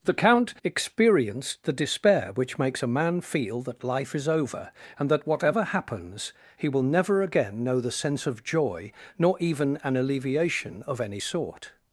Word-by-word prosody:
The 185 Hz, -, +2 dB
Count 240 Hz, +3 st, +5 dB
experienced 135 Hz, -, +2 dB
the 155 Hz, -, -1 dB
despair 165 Hz, +7 st, +3 dB
which 130 Hz, -1 st, -3 dB
makes 130 Hz, -3 st, -1 dB
a 135 Hz, -, -1 dB
man 165 Hz, +8 st, +1 dB
feel 125 Hz, -8 st, -3 dB
that 125 Hz, 0 st, -10 dB
life 130 Hz, +4 st, -3 dB
is 150 Hz, 0 st, -3 dB
over 160 Hz, -6 st, -1 dB, 0.3 s
and 145 Hz, +1 st, -1 dB
that, 150 Hz, 0 st, +2 dB
whatever 155 Hz, +6 st, +2 dB
happens, 110 Hz, -, -5 dB, 0.2 s
he 155 Hz, -, -2 dB
will 135 Hz, -2 st, +1 dB
never 185 Hz, +9 st, +3 dB
again 115 Hz, -, 0 dB
know 125 Hz, 0 st, +1 dB
the 125 Hz, -1 st, -3 dB
sense 145 Hz, +2 st, -2 dB
of 120 Hz, -7 st, -4 dB
joy 150 Hz, -9 st, -2 dB, 0.3 s
nor 175 Hz, +2 st, +4 dB
even 150 Hz, -4 st, 0 dB
an 135 Hz, -2 st, 0 dB
alleviation 135 Hz, +5 st, -1 dB
of 140 Hz, -3 st, -5 dB
any 100 Hz, -4 st, -5 dB
sort. -, -, -5 dB
140 Hz, 170 wpm, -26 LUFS, 125-165 Hz, 0.3 s, Count